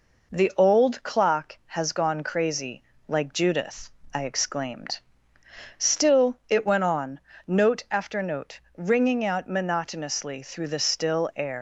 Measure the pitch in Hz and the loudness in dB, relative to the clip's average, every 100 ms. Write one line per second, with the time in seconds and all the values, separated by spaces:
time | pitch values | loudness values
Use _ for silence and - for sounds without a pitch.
0 | _ _ _ 175 190 - 190 214 254 240 | _ _ _ 0 0 6 6 6 4 0
1 | - 226 185 156 - - _ 170 160 - | -4 2 2 2 -4 -20 _ -4 -2 0
2 | 160 156 151 170 165 143 135 120 _ _ | 0 -2 -4 -2 -2 -2 -8 -12 _ _
3 | - 156 143 - 175 156 - - - - | -4 -2 -2 0 0 0 -4 -12 -18 -20
4 | - 143 135 - - 143 131 120 - - | -10 -8 -4 -4 -4 -4 -6 -8 -10 -12
5 | _ _ _ _ _ - - - - - | _ _ _ _ _ -20 -20 -4 -2 2
6 | 302 269 254 247 _ 214 208 196 180 156 | 6 6 4 0 _ 0 2 2 2 0
7 | 135 139 _ - - 185 214 240 - 202 | -2 -10 _ -20 0 4 4 2 -4 -6
8 | - 208 190 143 - - _ - 175 240 | -4 -6 -4 -6 -8 -18 _ -10 0 2
9 | 247 240 214 185 - 190 180 170 165 165 | 4 2 0 -2 -2 -2 0 -2 -2 -8
10 | 147 - 147 135 135 - 156 151 - - | -6 -6 -6 -10 -12 -8 -6 -2 -2 0
11 | 160 160 165 - 143 123 | 0 0 -2 -4 -6 -4